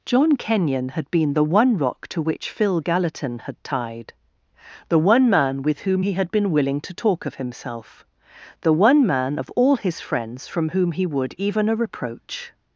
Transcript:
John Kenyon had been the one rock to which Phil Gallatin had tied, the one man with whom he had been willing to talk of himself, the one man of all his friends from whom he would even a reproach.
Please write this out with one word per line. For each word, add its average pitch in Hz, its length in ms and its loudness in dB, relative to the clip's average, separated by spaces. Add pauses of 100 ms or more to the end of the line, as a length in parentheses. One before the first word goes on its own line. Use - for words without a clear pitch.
John 294 320 4
Kenyon 143 540 0
had 143 220 -6
been 151 240 2
the 151 80 4
one 202 340 4
rock 139 300 -2
to - 160 -4
which - 260 -4
Phil 196 320 0
Gallatin 160 640 -2
had - 180 -12
tied, 117 500 -6 (760)
the 165 80 2
one 226 320 4
man 135 320 2
with 147 200 -2
whom 190 240 0
he 196 100 0
had 180 180 -2
been 202 220 0
willing 139 300 0
to - 120 -14
talk 196 300 -2
of - 100 -6
himself, 120 720 -10 (540)
the 165 120 4
one 240 320 6
man 143 340 0
of 131 180 -8
all 269 180 4
his 185 240 -4
friends 120 480 -6
from 160 240 -2
whom 175 240 0
he 180 140 -2
would 139 320 -4
even 208 280 -2
a 220 100 0
reproach. - 760 -8 (220)